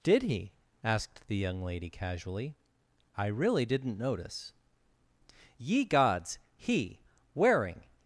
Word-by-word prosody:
"Did 260 - +6
he?" 105 - -2 0.3
asked 110 -2 -1
the 105 - -2
young 95 -2 -2
lady 85 -1 -6
casually, 95 - -6 0.6
"I 100 - 0
really 135 - +2
didn't 130 -4 -1
notice." 120 -7 -4 1.1
Ye 235 - +2
Gods! 130 - +4 0.2
He, - - -1 0.3
wearing - - +4
105 Hz, 110 wpm, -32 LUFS, 90-135 Hz, 1.1 s, Did